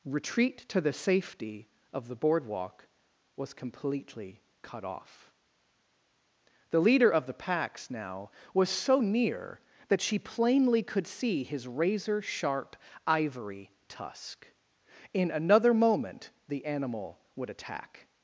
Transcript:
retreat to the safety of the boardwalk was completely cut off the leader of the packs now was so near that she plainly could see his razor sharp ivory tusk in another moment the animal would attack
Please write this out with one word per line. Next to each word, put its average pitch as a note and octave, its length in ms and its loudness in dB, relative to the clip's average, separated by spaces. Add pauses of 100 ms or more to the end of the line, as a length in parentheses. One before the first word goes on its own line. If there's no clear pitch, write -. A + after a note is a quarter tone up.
retreat D3+ 540 0 (120)
to F#3+ 120 0
the D3 120 0
safety A2+ 720 -2 (260)
of A#2+ 140 -6
the B2 80 -8
boardwalk A#2 720 -2 (480)
was C#3 180 -8
completely C3+ 880 -8 (200)
cut A2 220 -12
off - 480 -12 (1400)
the E3 80 4
leader A#3+ 300 6
of D3+ 180 2
the B2+ 60 -8
packs - 560 -4
now G2+ 420 -8 (220)
was F#3 160 4
so C4+ 320 2
near F3 600 0 (280)
that F#3+ 120 4
she - 180 -2
plainly A#3+ 640 2
could - 260 -2
see F#3 360 -2
his B2+ 240 -6
razor G3+ 540 0
sharp - 540 -4 (300)
ivory B2+ 680 -2 (160)
tusk - 600 -14 (640)
in F3+ 200 2
another G3+ 420 6
moment G#3+ 560 2 (180)
the C#3+ 160 -4
animal A#2+ 560 -4 (160)
would B2+ 140 -6
attack - 560 -12 (180)